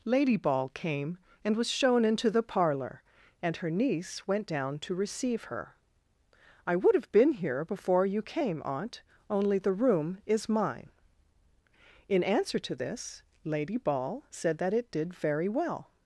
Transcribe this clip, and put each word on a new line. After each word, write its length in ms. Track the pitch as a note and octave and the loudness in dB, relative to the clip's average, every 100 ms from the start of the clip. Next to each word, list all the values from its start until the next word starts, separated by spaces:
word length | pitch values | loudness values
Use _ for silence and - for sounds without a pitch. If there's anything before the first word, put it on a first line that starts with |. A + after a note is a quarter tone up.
Lady 320 | A3 C4 C#4 | 2 2 4
Ball 340 | G#3 D#3 C3+ C3 | 4 2 2 0
came 480 | - E3+ C#3+ C#3+ F3+ _ _ | -4 -4 -2 -4 -8 _ _
and 120 | G#3+ | -2
was 140 | A3 A#3+ | 0 0
shown 340 | - C4 A#3+ | 2 4 4
into 280 | A3 A3 A#3 | 4 2 2
the 100 | A3 | 0
parlour, 600 | A3+ G3 E3+ C#3 B2 - _ _ - _ | 0 2 2 2 -6 -12 _ _ -20 _
and 160 | E3+ E3 | -4 -2
her 120 | E3+ | -2
niece 580 | E3+ C4+ E3 F#3 - - | 0 0 0 -4 -10 -2
went 200 | G3+ G#3 | -2 -2
down 320 | D3+ C3+ D3 | -4 -2 -6
to 160 | - | -6
receive 500 | F3+ G3+ - B3+ A3+ | -4 -4 -2 -2 -2
her. 300 | - A2+ - _ _ _ _ _ _ _ - - | -4 -10 -10 _ _ _ _ _ _ _ -20 -10
"I 100 | - | -2
would 200 | F3 D#4 | 4 4
have 160 | F#4+ - | 4 4
been 220 | G#3 C#4+ | 6 6
here 300 | A#3 D#3+ B2+ | 4 -2 -2
before 420 | E3 G3 - F3+ | -4 -4 2 4
you 160 | G3 G#3 | 4 0
came, 400 | G#3+ D#4+ C4 D#3+ | -4 -4 -2 -2
aunt, 380 | - C#3 G#3+ - _ _ _ | -4 -6 -6 -12 _ _ _
only 300 | G3+ G3+ G3 | 0 2 2
the 120 | G3+ | 0
room 480 | F#3+ C4 F#3+ D3+ F#3+ | 2 2 2 0 -6
is 240 | - A3 - | -2 -2 2
mine." 400 | A3 F3+ - - _ _ _ _ _ _ _ _ _ - - - | 0 0 -4 -14 _ _ _ _ _ _ _ _ _ -20 -20 0
In 140 | F#3+ | 2
answer 340 | F3+ A#3+ G4 G3+ | 4 0 0 -4
to 160 | - | -4
this, 460 | C#3 B2+ G#3+ - - _ _ | -6 -6 -6 -10 -16 _ _
Lady 320 | D#3+ D3+ D3+ A#3+ | -4 -4 -2 -2
Ball 460 | - C#3 C3 B3 _ | 0 0 -2 -6 _
said 260 | - E3 D#3 | -4 -2 0
that 160 | F#3 | 0
it 160 | A3 A#3+ | -2 -2
did 240 | D#3 E3+ | -6 -6
very 340 | - D#3 D3 F#3 | -4 -2 0 -2
well. 440 | A#3+ E4+ D#3 - _ | -2 -4 -6 -10 _